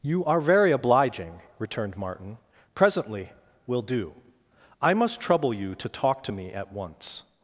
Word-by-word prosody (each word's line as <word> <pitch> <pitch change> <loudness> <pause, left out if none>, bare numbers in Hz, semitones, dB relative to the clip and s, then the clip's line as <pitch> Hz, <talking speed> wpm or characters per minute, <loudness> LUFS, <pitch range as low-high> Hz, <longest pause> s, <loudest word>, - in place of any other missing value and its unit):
'You 170 +5 -1
are 155 +2 +3
very 185 +4 +6
obliging,' 120 - +2 0.2
returned 110 -3 -6
Martin; 95 +3 -10 0.3
'presently 170 - +1 0.4
will 125 -1 -2
do. 120 -2 -4 0.7
I 170 - +5
must 235 +1 +1
trouble 170 - +2
you 100 -2 -7
to - - -7
talk 135 0 -1
to - - -5
me 95 -2 -9
at 100 0 -9
once. 95 -6 -9
125 Hz, 155 wpm, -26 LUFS, 100-165 Hz, 0.7 s, very